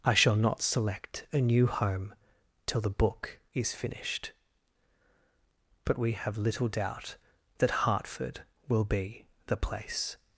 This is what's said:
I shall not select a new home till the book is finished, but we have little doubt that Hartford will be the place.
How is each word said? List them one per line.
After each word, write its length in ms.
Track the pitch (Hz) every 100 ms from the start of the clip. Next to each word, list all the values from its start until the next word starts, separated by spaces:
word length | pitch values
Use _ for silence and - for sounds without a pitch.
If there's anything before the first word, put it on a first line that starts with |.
I 120 | -
shall 200 | 110 123
not 280 | 104 110 -
select 640 | - - 107 98 - - -
a 80 | 147
new 280 | 120 120 123
home 480 | - 101 95 98 - _ _ _ _
till 160 | - 120
the 80 | 104
book 480 | - 110 - - - _
is 200 | 135 113
finished, 580 | - 113 - - - - _ _ _ _ _ _ _ _ _ _ _ _ _ _ _
but 140 | - 127
we 140 | 117
have 260 | 110 - 107
little 320 | 107 - 120
doubt 480 | 104 98 113 - - _ _ _ _
that 240 | 127 -
Hartford 600 | 120 101 - - 123 - - _ -
will 160 | 113
be 420 | 107 101 95 - - _ -
the 100 | 104
place. 600 | - 101 - - - - _